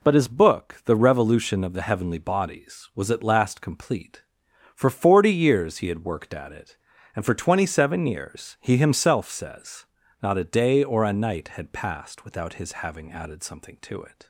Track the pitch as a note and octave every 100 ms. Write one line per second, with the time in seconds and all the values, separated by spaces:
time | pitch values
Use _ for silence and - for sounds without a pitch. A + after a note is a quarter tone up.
0 | D3+ D3 B2 B2 G3+ A#2 _ - - A2
1 | B2 B2+ A2 A#2 - G2 F#2+ F#2 G#2 G2
2 | F2+ E2 - F#2+ F2 D2+ - - - -
3 | G2+ A#2 A2 A2 G2+ - - E2 - A2
4 | - - _ _ _ _ _ _ C3+ -
5 | E3+ G3 G#3 F#3 D#3+ G#2+ E2 - F2 E2
6 | F#2 A#2 - D#2+ C2+ - - _ _ _
7 | _ - G2+ A#2 - F#3+ F#3+ - C#3+ F3+
8 | D#3 E2 C#2 - - - - B2+ D3+ C3+
9 | E3+ C3 - - - - - - _ _
10 | _ _ G2+ F#2+ E2 A2+ B2 C#3 C#3 A2+
11 | G#2+ G2+ A2+ F2 - - D#2 - G2 D#2
12 | - - - F#2 E2 - E2+ - E2 D2+
13 | D#2+ E2 D#2 D2+ - D#2 - - - G2
14 | E2 _